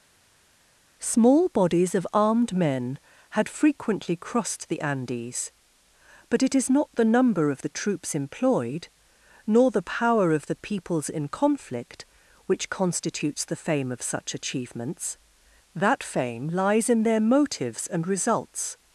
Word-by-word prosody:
Small 265 +10 +6
bodies 180 - +2
of 195 -4 0
armed 220 +2 +3
men 135 -7 -1 0.3
had 215 0 0
frequently 230 - 0
crossed 230 +4 -4
the 170 - -4
Andes, 125 -4 -4 0.8
but 235 +2 +1
it 265 +1 +3
is 265 - +3
not 285 +2 +3
the 235 - +3
number 225 - +4
of 135 - -10
the 150 - -5
troops 180 -1 -4
employed, 155 - -1 0.6
nor 240 +4 +6
the 210 - 0
power 220 -4 +2
of 155 -2 0
the 165 - -4
peoples 180 -7 -4
in 150 -3 -5
conflict, 270 - -3 0.4
which 190 - -1
constitutes 165 -4 -2
the 170 - -7
fame 140 -6 -2
of 125 - -9
such - - -4
achievements, 125 +4 -6 0.6
that - - +2
fame 120 +4 -4
lies 200 +7 +2
in 225 -2 +4
their 225 -1 +3
motives 220 - +1
and 175 -1 -4
results. 220 - -1
185 Hz, 135 wpm, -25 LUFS, 150-235 Hz, 0.8 s, Small